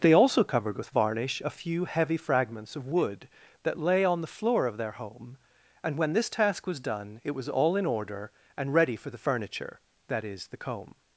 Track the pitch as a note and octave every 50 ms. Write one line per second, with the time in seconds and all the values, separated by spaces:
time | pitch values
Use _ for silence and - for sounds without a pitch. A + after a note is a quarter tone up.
0 | - E3 D#3+ F3 B3 C4+ - C4+ G3+ - - A#2+ G#2 G#2+ G2+ - A2 - - B2
1 | G#2+ G#2+ A2 A2+ A#2+ C3+ - - - D3 - - - E3+ E3 E3+ F3 - - E3
2 | D#3+ C#3+ E3 D#3+ - - C#3 B2+ C3 A2 A2+ A2 G#2+ - - D3+ B2 C3 D#3+ F3
3 | D3+ G#2+ G2+ G2 B2+ - _ - - - _ _ _ D#3+ D3+ D3+ D3 F3 F#3 F#3+
4 | G3 F3+ F3 E3+ E3 D#3 - - G#3+ A3+ B3 G3+ C3+ A#2+ G#2 A2 A2+ G#2+ G#2 -
5 | A#2 G#2 A2 A#2+ B2 B2 B2+ - _ _ _ _ _ _ _ _ - E3+ D3 C#3+
6 | D#3+ D3+ D#3 G#3+ A#3 - - - G#3+ G#3 F#3+ - - F#3+ E3+ C3+ C3 C3+ A2 G#2
7 | G#2 G#2 G#2 A2+ _ D3 C#3+ C3 A#2+ C#3 - C3 C#3+ E3 F#3 G3 G3 D#3 A#2+ G#2+
8 | G#2+ - G#2 G2+ G#2 G#2 _ _ _ _ _ - C#3 C#3 C#3 E3 E3 C#3 A#2 -
9 | - C3 A2+ A#2 - D3+ B2+ A#2 G#2+ F#2+ - - - - - - _ _ _ _
10 | _ - C3 A2+ G#2+ G#2 G2 F2+ - - - - - C#3 A#2+ G2+ - - - _
11 | _ _ _